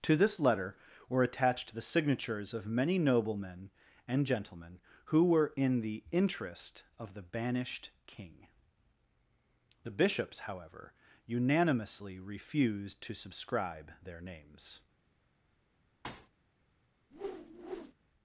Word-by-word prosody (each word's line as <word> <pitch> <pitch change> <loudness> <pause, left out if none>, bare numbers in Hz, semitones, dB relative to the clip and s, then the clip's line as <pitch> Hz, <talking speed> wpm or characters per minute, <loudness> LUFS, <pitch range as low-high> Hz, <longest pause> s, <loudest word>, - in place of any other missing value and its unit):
To 155 - +6
this 205 +4 +4
letter 105 - +3 0.3
were 130 0 +4
attached 125 -2 +1
the 115 - -6
signatures 115 - 0
of 115 -2 -6
many 130 - +2
noblemen 105 - +1 0.4
and 135 +4 +2
gentlemen 90 -8 -4 0.3
who 160 +1 +6
were 160 -4 +5
in 130 -3 +2
the 110 0 -6
interest 175 - -1
of 110 -4 -12
the 105 - -12
banished 120 +7 -4 0.2
King. - - -17 1.4
The - - -9
Bishops - - +1
however 90 -5 -12 0.3
unanimously 120 - +2
refused 100 +1 -2
to - - -8
subscribe 80 -2 -5
their 85 -2 -14
names. 75 -5 -11
115 Hz, 100 wpm, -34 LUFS, 95-135 Hz, 1.4 s, To